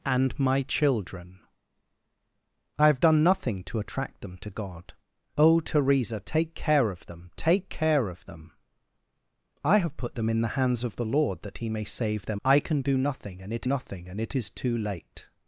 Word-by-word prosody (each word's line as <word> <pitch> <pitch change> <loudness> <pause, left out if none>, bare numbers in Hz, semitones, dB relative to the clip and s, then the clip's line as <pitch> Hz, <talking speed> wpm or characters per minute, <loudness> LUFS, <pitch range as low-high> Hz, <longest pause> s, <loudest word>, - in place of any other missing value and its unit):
and 130 0 +1
my 135 0 +2
children! 95 - -2 1.4
I 150 - +6
have 150 -4 +3
done 155 0 +5
nothing 125 - +1
to 115 - -4
attract 135 +5 -6
them 90 -2 -10
to 105 - -9
God. 95 -4 -9 0.4
Oh, 160 +2 +6
Teresa, 135 -7 +2
take 160 - -1
care 145 -7 +2
of 90 -3 -9
them! 85 +1 -14
Take 180 +4 +2
care 150 - +1
of 90 -1 -12
them! 80 -1 -15 1.1
I 180 +9 +5
have 170 -8 -2
put 120 - -7
them 115 -2 -1
in 115 0 +1
the 115 +4 -2
hands 125 -2 +3
of 120 -4 -4
the 120 - -3
Lord 115 - -1
that 100 - -10
He 115 - -4
may 110 -1 -3
save 105 -2 +2
them. 105 -2 -4
I 135 +2 +6
can 150 -1 -2
do 135 0 0
nothing 130 -9 -4
and 100 +4 -8
it 115 +2 -2
nothing 125 -9 -3
and 95 +4 -7
it 115 +5 -3
is 130 -5 +4
too 120 -2 -2
late!' 105 -6 -7
120 Hz, 190 wpm, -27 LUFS, 100-145 Hz, 1.4 s, I